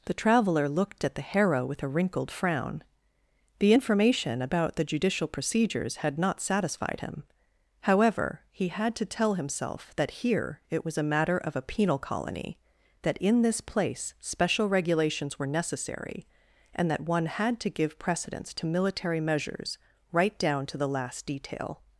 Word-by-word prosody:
The 180 - -2
Traveler 190 -9 +4
looked 190 +8 -2
at 145 - -1
the - - -5
harrow 170 -4 +3
with 140 +2 -7
a - - -1
wrinkled 170 +7 -1
frown. - - -2 0.8
The 205 +1 +8
information 220 - +5
about 160 +5 0
the 160 - +1
judicial 160 +3 0
procedures 205 - 0
had 150 -2 -2
not 190 +3 0
satisfied 190 -5 -1
him. - - -9 0.6
However, 195 -3 +4
he 190 - -2
had 220 +5 -2
to 220 - -2
tell 215 +1 +1
himself 140 -5 -5
that - - -2
here 220 - 0
it 160 - -2
was 160 -1 -5
a 155 - +1
matter 155 +4 +2
of 155 -4 -6
a 130 - -1
penal 180 - +1
colony, - - -7 0.5
that - - 0
in 225 +6 +4
this 230 -1 +3
place - - -2
special 180 +5 +2
regulations 160 -6 +1
were 140 - -2
necessary, 165 +5 -4 0.5
and 175 -2 +1
that 150 - -1
one 170 0 +1
had 225 +8 0
to 205 - -2
give 155 -2 -2
precedence 175 -1 -3
to - - -5
military 175 -1 0
measures 155 -3 -2 0.3
right 190 +5 +3
down 145 -5 +1
to 155 - -8
the 145 -1 0
last 130 -2 -4
detail. 140 -2 -7
170 Hz, 165 wpm, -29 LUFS, 150-200 Hz, 0.8 s, The